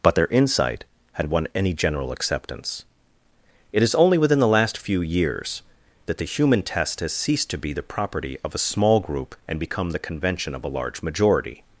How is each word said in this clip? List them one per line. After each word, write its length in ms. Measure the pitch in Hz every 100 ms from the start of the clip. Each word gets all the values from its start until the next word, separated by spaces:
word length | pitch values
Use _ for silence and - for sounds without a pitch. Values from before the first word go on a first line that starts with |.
But 120 | 85
their 120 | - 82
insight 580 | 123 135 - 64 58 - _ _
had 160 | - 76
won 180 | 80 80
any 200 | 95 98
general 380 | 80 85 73 64
acceptance. 760 | 62 - 69 - 60 - - - _ _ _ _ _ _ _ _
It 120 | 107
is 120 | 113
only 220 | - 180 175
within 220 | 147 143
the 80 | 117
last 300 | 107 110 -
few 240 | - 95
years 600 | 82 87 80 50 - - - _ _ _
that 120 | - 82
the 80 |
human 360 | 82 - 147 117
test 380 | - 90 78 -
has 140 | 80
ceased 360 | - - 147 -
to 60 | 78
be 160 | 76
the 100 | 71
property 540 | - - 101 85 69 65
of 120 | -
a 40 | -
small 400 | - - 104 110
group 360 | - 69 65 - -
and 120 | 82
become 320 | 82 - 87
the 80 | 78
convention 560 | - 80 92 90 -
of 80 | 65
a 60 | 71
large 340 | 67 64 -
majority. 600 | 85 78 104 80 60 60 _ _